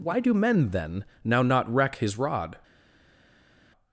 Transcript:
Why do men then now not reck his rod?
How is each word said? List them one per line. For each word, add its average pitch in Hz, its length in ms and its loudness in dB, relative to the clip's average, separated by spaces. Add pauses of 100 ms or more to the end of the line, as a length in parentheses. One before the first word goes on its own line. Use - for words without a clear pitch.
Why 170 180 -2
do 240 140 2
men 202 360 2
then 90 360 -4 (180)
now 120 200 2
not 127 280 2
reck 135 260 0
his 104 200 -4
rod? 117 400 -6 (1400)